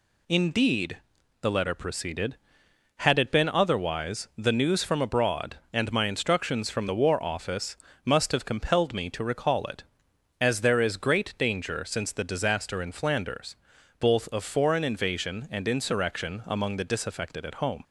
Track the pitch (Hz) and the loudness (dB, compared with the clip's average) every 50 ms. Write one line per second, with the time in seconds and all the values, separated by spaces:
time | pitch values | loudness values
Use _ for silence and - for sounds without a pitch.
0 | _ _ _ _ _ - 170 175 175 170 151 226 262 254 139 104 90 82 - - | _ _ _ _ _ 2 4 4 4 4 4 2 2 4 2 0 -2 -4 -8 -14
1 | _ _ _ _ _ _ _ _ - 110 101 98 90 90 85 - - 90 - - | _ _ _ _ _ _ _ _ -2 2 2 2 0 0 -2 -4 -6 -6 -6 -6
2 | - 90 80 85 98 123 - _ _ _ _ _ _ _ _ _ _ _ _ - | -6 -6 -4 -2 -4 -4 -4 _ _ _ _ _ _ _ _ _ _ _ _ 2
3 | - 147 143 143 127 - - 156 156 160 - 170 202 180 147 104 90 85 80 80 | 4 6 6 6 4 4 4 4 4 4 4 2 4 4 2 0 0 -2 -2 -2
4 | 78 85 104 - - _ _ - 104 120 113 117 135 156 185 185 - - 165 151 | -4 -4 -6 -8 -10 _ _ 0 2 2 4 4 2 2 2 0 0 0 0 0
5 | 135 107 - 120 117 104 82 - - - - - _ _ - 117 110 107 113 113 | 0 0 2 2 2 2 0 -2 -6 -10 -12 -16 _ _ -2 0 0 2 2 0
6 | 107 104 98 - - - 170 175 - - 135 113 107 - - 120 104 98 95 107 | 2 0 0 -2 2 2 2 2 2 -2 -2 -2 -2 -2 -4 -2 -2 -2 0 2
7 | 135 156 156 - - 82 82 82 - - 90 - - - - _ _ - - _ | 4 4 2 2 0 -4 -4 -4 -4 -4 -4 -4 -6 -8 -12 _ _ -20 -20 _
8 | _ 120 139 156 156 - - 127 - - 113 107 - - 175 175 170 143 117 98 | _ 4 4 4 4 2 -2 -2 -2 -4 -6 -4 0 2 2 2 2 0 -2 -6
9 | 87 87 - - 113 117 120 - - 147 135 104 - - - - - _ _ _ | -6 -6 -6 -6 -4 -4 -4 -2 0 0 0 0 -2 -6 -10 -12 -16 _ _ _
10 | _ _ _ _ _ _ _ _ 123 123 120 104 107 123 120 120 117 110 101 98 | _ _ _ _ _ _ _ _ 2 2 2 4 4 4 4 6 4 2 0 0
11 | - 135 151 190 208 - - - 135 120 104 92 - - 82 76 - - - 113 | 0 2 2 2 0 -4 -4 -2 -2 0 0 -2 -4 -6 -6 -6 -6 -4 -4 -4
12 | 104 - - - 101 87 95 90 107 107 107 104 - - 104 92 87 87 - - | -4 -4 -4 -6 -4 -4 -2 0 2 2 0 0 -2 -6 -6 -6 -6 -6 -6 -4
13 | - 151 147 123 90 78 - - - - - _ _ _ _ - _ _ _ _ | -2 0 0 0 -2 -6 -8 -10 -12 -16 -18 _ _ _ _ -20 _ _ _ _
14 | 120 117 117 113 - - 113 107 - - - 143 143 151 160 160 156 135 110 - | 4 4 4 4 0 -2 -6 -6 -6 -2 0 2 2 2 2 2 0 -2 -2 0
15 | 107 92 90 87 - 87 90 107 123 - 104 101 95 113 120 135 - - 127 101 | 0 -2 0 -2 -4 -6 -6 -8 -8 -6 -6 -4 -2 0 -2 -2 -2 -2 -2 0
16 | 92 85 - - - 82 87 107 117 - 107 101 101 101 101 95 95 - 117 110 | 0 -2 -2 -4 -8 -6 -8 -10 -6 -4 -2 -2 -2 -2 -2 -4 -2 -4 -4 -4
17 | - 110 - - 85 - - 78 78 78 - - 151 135 92 78 - _ | -4 -8 -6 -6 -8 -8 -8 -10 -10 -10 -6 -4 -4 -4 -4 -6 -10 _